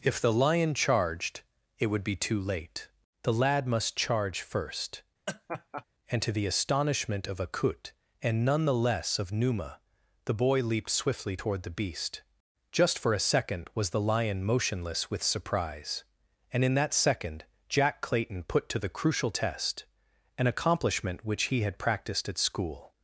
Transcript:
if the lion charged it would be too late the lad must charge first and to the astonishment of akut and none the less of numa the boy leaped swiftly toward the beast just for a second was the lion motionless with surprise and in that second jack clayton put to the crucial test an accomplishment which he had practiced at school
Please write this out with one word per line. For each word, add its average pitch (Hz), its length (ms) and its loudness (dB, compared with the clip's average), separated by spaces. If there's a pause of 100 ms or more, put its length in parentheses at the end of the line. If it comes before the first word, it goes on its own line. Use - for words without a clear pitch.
if 127 160 2
the 117 140 4
lion 156 400 4
charged 90 680 0 (340)
it 117 100 0
would 104 160 0
be 101 120 0
too 107 240 0
late 95 500 -6 (320)
the 120 120 2
lad 131 340 2
must 113 300 0
charge 104 440 0
first - 640 -6 (1080)
and 117 140 0
to 117 80 -2
the 104 160 0
astonishment 135 800 0
of 95 120 -6
akut - 520 -2 (280)
and 113 240 0
none 151 220 2
the 143 100 2
less 117 440 0
of 95 140 -4
numa 107 480 0 (440)
the 117 100 0
boy 127 280 4
leaped 113 260 0
swiftly - 480 -2
toward 95 300 -4
the 92 80 -8
beast - 500 -6 (500)
just - 280 4
for 113 140 2
a 98 60 2
second - 540 0
was 107 160 0
the 107 120 0
lion 107 420 2
motionless 98 680 -2
with 101 140 -2
surprise 82 800 -2 (500)
and 127 100 4
in 131 120 4
that 147 180 2
second 82 520 0 (240)
jack 139 320 2
clayton 110 420 -2
put - 260 0
to 117 100 -2
the 98 100 -2
crucial - 420 0
test - 560 -4 (520)
an 127 100 2
accomplishment 117 760 0
which 107 180 0
he 127 180 0
had 104 180 -2
practiced - 480 -2
at 95 100 -6
school 78 540 -4 (140)